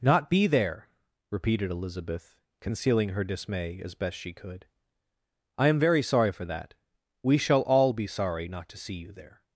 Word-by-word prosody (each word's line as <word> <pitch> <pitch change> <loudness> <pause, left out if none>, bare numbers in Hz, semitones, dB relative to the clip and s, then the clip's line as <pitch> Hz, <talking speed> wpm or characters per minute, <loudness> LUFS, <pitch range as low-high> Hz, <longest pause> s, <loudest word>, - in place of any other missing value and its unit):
"Not 145 +3 +4
be 195 +4 +5
there!" 95 - +1 0.4
repeated 105 0 -1
Elizabeth, 85 -2 -8 0.2
concealing 115 -2 +1
her 100 +1 -3
dismay 95 -2 -6
as 90 -1 -10
best 90 -3 -5
she 90 - -10
could. 90 +1 -15 0.9
"I 140 - +5
am 150 0 +5
very 160 0 +5
sorry 120 -5 +3
for 90 0 -10
that; 80 -2 -9 0.5
we 135 +3 +5
shall 140 -1 +4
all 130 0 +5
be 110 -2 -4
sorry 90 -5 -4
not 90 -1 -11
to - - -16
see 100 - -8
you 85 -1 -13
there." - - -21
100 Hz, 175 wpm, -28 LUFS, 90-130 Hz, 0.9 s, be